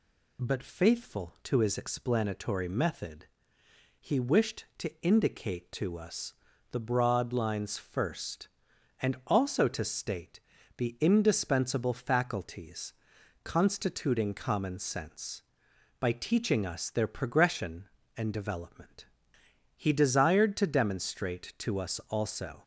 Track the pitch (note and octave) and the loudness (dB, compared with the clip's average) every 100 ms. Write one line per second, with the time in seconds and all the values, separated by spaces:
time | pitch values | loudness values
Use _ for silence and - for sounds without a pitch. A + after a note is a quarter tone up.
0 | _ _ _ - B2 C3 - - G3 A#3 | _ _ _ -10 -4 -4 -4 4 4 4
1 | - G#2 E2+ _ - C3 G#2+ - - - | -2 -8 -8 _ 0 2 2 0 -4 -6
2 | B2+ A#2 G#2 F#2+ - F#2+ F2+ G2 E3 - | 0 0 0 -4 -4 -2 -2 0 -2 -2
3 | E2+ D#2 - _ _ _ _ _ _ _ | -10 -12 -20 _ _ _ _ _ _ _
4 | - C#3 B2 F3+ A3 - - - D#3+ - | -2 -2 4 2 2 -6 -18 -10 -10 -2
5 | E3+ A3 D#3 - A2 F2+ _ - G2 E2+ | 2 4 2 -2 -6 -6 _ -6 -6 -6
6 | E2 - - _ _ _ _ B2 A2+ B2 | -10 -10 -10 _ _ _ _ -8 0 2
7 | A#2+ B2 A#2+ A#2+ A2 G#2+ G#2 - - - | 4 2 2 0 0 -2 -4 -6 -6 -2
8 | F#2 - - - - _ _ _ _ _ | -2 -4 -10 -10 -18 _ _ _ _ _
9 | C3 B2+ - G3 C#4 - C3 - G#2+ - | -4 -4 4 4 4 2 2 2 -4 -4
10 | - F#2 E2 - _ _ _ - A#2+ - | -4 -6 -8 -20 _ _ _ -6 -6 2
11 | D#3+ G#3+ G#3 G3+ - C3 C3 C3 B2 A#2+ | 4 6 4 2 2 0 2 0 -2 -4
12 | - B2+ B2+ G#2 - - D#2+ - - _ | 0 0 0 -6 -6 -12 -14 -12 -12 _
13 | _ _ - _ - E3 G3 - F#3 - | _ _ -20 _ -2 2 2 2 -4 -2
14 | D3 A#2 G#2 G2 - G#2 F#2+ F2+ - F#2 | 0 0 0 -2 -2 -2 -2 -6 -6 -6
15 | D#2 - - - _ _ _ _ _ _ | -8 -12 -12 -12 _ _ _ _ _ _
16 | A#2+ A#2+ - A#3 A#3 B2 F#2+ E2 - - | -2 -2 0 0 2 0 0 -4 -4 -2
17 | A2 - A#2+ D3+ E3+ - E2+ E2 G2 _ | -2 -2 0 4 4 2 -8 -8 -16 _
18 | _ - A2 G#2 G2+ F2+ F2 - - - | _ -4 -4 -2 -4 -6 -8 -16 -20 -20
19 | - _ _ _ _ _ _ _ D3+ C#3+ | -20 _ _ _ _ _ _ _ 0 4
20 | C#3+ C3 D3 F#3+ G#3+ G3+ F#3 C3+ G#2+ F#2+ | 4 6 6 6 4 2 0 2 2 0
21 | - - F#2+ F2+ - - - G2 F2+ - | -6 -4 -6 -6 -12 -8 -4 -2 -2 -6
22 | - A2 G#2+ - F2 - | -4 -2 -2 -4 -8 -10